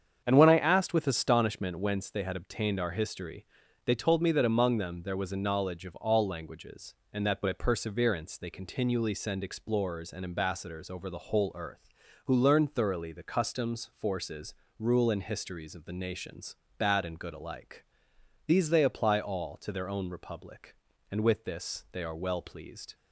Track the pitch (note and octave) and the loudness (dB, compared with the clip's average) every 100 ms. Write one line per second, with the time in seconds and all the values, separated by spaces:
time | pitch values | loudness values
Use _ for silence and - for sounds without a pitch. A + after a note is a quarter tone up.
0 | _ _ - C3+ D#3+ D#3+ D3+ F#3+ - E3 | _ _ 6 10 10 10 6 2 2 0
1 | - A2+ - A#2+ A2 - F#2 F2 G2+ G2+ | 0 -2 4 4 4 0 -4 -2 0 -2
2 | - G#2+ F#2 F2+ F2+ - G#2+ F#2+ F2 F2+ | -2 -4 -4 -6 -8 -4 -2 0 -2 -2
3 | G#2+ - E2+ B1 _ _ _ _ - B2 | -4 -4 -10 -10 _ _ _ _ -2 0
4 | - E3 E3+ D3+ A#2+ A2+ B2 A#2 F2+ F2 | 4 4 4 4 4 4 4 2 -2 -6
5 | F2+ F#2+ F#2 G2 G2+ G2+ F#2+ E2+ F#2 - | -4 -4 -2 -2 0 0 -2 -4 -10 -8
6 | A2 A2+ G#2 E2 D#2+ D#2+ - - - _ | 2 4 2 -4 -8 -12 -14 -16 -18 _
7 | _ G#2 G#2 G2 F#2+ F2+ - A2+ A2 G#2 | _ -2 0 2 0 0 0 0 -2 0
8 | A#2+ F2 E2 - F2+ - F#2 - B2 A#2+ | 0 0 -6 -12 -12 -10 -8 -2 0 2
9 | A2+ G2 G#2+ G2 F#2+ - - G#2+ F#2+ E2+ | 0 -2 -4 -4 -6 -8 -2 0 0 -4
10 | E2+ E2 F#2 F2 F#2+ F#2 F2+ D#2+ D#2 F#2 | -10 -8 -6 -2 -2 -2 -8 -10 -10 -8
11 | F#2 F2 - G#2+ G2 F2 E2 - _ _ | -8 -8 0 0 0 -4 -10 -12 _ _
12 | - - - B2+ C3 D3+ D3+ - G#2 F2+ | -20 -12 0 4 6 4 2 0 0 -2
13 | E2 D#2+ - - A#2 - A#2 A2+ - _ | -6 -10 -4 -2 -2 -4 -4 -4 -10 _
14 | G#2+ F#2+ - D#2 D2+ - _ - A2 B2 | -4 -2 -6 -10 -12 -16 _ -6 2 4
15 | A#2+ G2+ F#2 G#2+ - F2 D#2 E2+ E2 F2+ | 4 2 -2 -6 -6 -10 -10 -12 -8 -6
16 | F#2 F2 - - - - _ _ G#2 G2+ | -4 -6 -10 -12 -16 -18 _ _ 0 0
17 | F2 D#2+ F2 D2+ D#2+ D2 - - _ _ | -2 -8 -10 -8 -10 -10 -14 -20 _ _
18 | _ _ - _ - F3+ D#3 D#3+ C#3 - | _ _ -20 _ 2 2 4 4 4 2
19 | A2 G#2 G2 F#2+ D#2+ - - F#2 F#2 G2+ | 2 2 0 -4 -6 -8 -6 -4 -4 -2
20 | F#2 F2 - D#2+ F2 - - _ _ _ | -4 -6 -10 -12 -12 -18 -20 _ _ _
21 | _ G2+ A2 G#2+ - E2 - - - F#2 | _ 2 2 2 -2 -6 -8 -10 -10 -6
22 | E2 E2 F2+ F2+ - E2+ D#2+ G#2+ - - | -6 -4 -2 -2 -6 -14 -14 -16 -18 -20
23 | _ | _